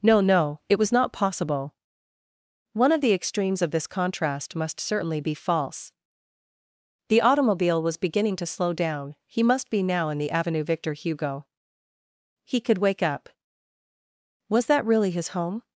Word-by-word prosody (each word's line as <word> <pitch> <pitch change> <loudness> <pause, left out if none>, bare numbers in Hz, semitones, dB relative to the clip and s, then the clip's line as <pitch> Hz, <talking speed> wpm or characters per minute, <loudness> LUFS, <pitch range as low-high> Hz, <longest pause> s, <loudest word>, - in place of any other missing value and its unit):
No; 220 0 +7
no, 175 -7 +3
it 200 - +4
was 215 -1 +2
not 250 +1 +3
possible. 150 -8 -2 1.0
One 250 +6 +4
of 320 -2 +3
the 240 -7 +4
extremes 190 0 -1
of 170 -3 0
this 165 -2 0
contrast 170 -7 -3
must 160 0 -4
certainly 165 -7 -2
be 155 +1 -2
false! 155 -2 -3 1.2
The 225 +2 +6
automobile 205 - +3
was 165 -1 -1
beginning 195 +3 0
to 175 - -5
slow 175 +1 -1
down; 150 -4 -4
he 230 - -1
must 250 +2 +2
be 210 -3 0
now 180 -4 0
in 150 - -4
the 150 0 -3
avenue 165 -2 -1
Victor 160 0 -3
Hugo.... 150 -2 -5 1.0
He 250 - -1
could 225 -2 +1
wake 195 0 +1
up. 145 -5 -2 1.2
Was 230 +3 +3
that 290 -3 +3
really 220 -4 +3
his 170 -1 -3
home? 180 +5 -5
180 Hz, 160 wpm, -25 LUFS, 160-215 Hz, 1.2 s, No